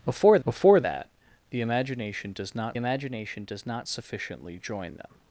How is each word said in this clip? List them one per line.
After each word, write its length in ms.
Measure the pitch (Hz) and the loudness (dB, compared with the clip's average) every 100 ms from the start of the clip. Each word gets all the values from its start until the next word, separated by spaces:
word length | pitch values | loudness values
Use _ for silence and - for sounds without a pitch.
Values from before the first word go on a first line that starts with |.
Before 340 | - - 202 208 | -4 4 6 6
before 360 | - - 185 202 | 4 6 8 8
that, 260 | 104 69 - _ _ _ _ | 6 -4 -10 _ _ _ _
the 80 | 123 | -4
imagination 720 | 117 120 131 127 104 98 104 | 0 0 0 -4 -6 -6 -10
does 240 | 98 98 113 | -8 -8 -4
not 220 | 113 | -4
imagination 680 | 120 123 135 139 117 107 - | -4 -2 -2 -4 -8 -8 -10
does 220 | 101 101 120 | -10 -10 -6
not 220 | 117 - | -8 -6
sufficiently 720 | - - 104 - - 78 90 | -10 -8 -10 -8 -10 -12 -12
join 340 | - 104 87 71 | -8 -6 -8 -10
them. 200 | - - _ | -18 -20 _